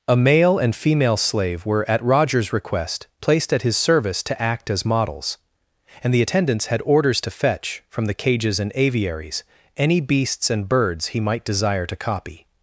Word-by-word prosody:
A 125 - +5
male 155 +9 +6
and 120 - 0
female 140 -8 +2
slave 90 -4 -1
were, 105 0 -1
at 110 +1 +1
Roger's 130 - +2
request, - - -4 0.2
placed 150 0 +2
at - - +1
his 120 -4 +1
service 110 - +2
to - - -5
act 115 0 -2
as 95 -2 -1
models; 115 -1 -2 0.7
and 125 - 0
the 120 -1 +4
attendants 130 - +1
had 115 -1 -2
orders 145 -6 +3
to - - -5
fetch, - - -3
from 115 - -4
the 105 -2 -3
cages 110 -3 0
and 105 0 -4
aviaries, 100 - -1 0.3
any 165 +5 +2
beasts 135 -4 0
and 105 -4 -3
birds 90 -11 +1
he 115 - -4
might 110 +2 -2
desire 100 -3 -1
to - - -8
copy. - - -7
115 Hz, 180 wpm, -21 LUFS, 105-135 Hz, 0.7 s, male